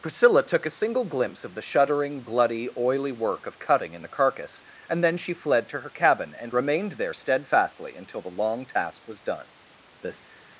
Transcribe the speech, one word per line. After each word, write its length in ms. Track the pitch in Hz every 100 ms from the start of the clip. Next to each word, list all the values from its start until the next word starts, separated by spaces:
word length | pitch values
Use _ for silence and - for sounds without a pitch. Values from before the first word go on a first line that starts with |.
Priscilla 400 | 160 - 240 170
took 240 | - 165
a 60 | 160
single 320 | - 220 240
glimpse 400 | 208 135 117 -
of 100 | 117
the 80 | 92
shuddering, 600 | - 147 143 147 143 143
bloody, 440 | 117 120 120 113 120
oily 360 | - 123 135 139
work 340 | 120 110 90
of 140 | 104 -
cutting 340 | - 135 87
in 80 | 85
the 80 | 82
carcass, 540 | - 135 - 73 - - - -
and 140 | 170
then 120 | 170
she 180 | 170 -
fled 360 | 170 151 123 107
to 120 | 139
her 100 | 135
cabin 420 | - 170 117 82 107
and 180 | 117
remained 380 | 123 139 156 208
there 220 | 120 92
steadfastly 840 | 80 - 135 147 117 90 - 76 67
until 260 | 95 113
the 80 | 92
long 380 | 90 110 117 131
task 420 | 98 85 - -
was 120 | 107
done. 280 | - 80 60 _ - - - -
The 520 | 90 - - - -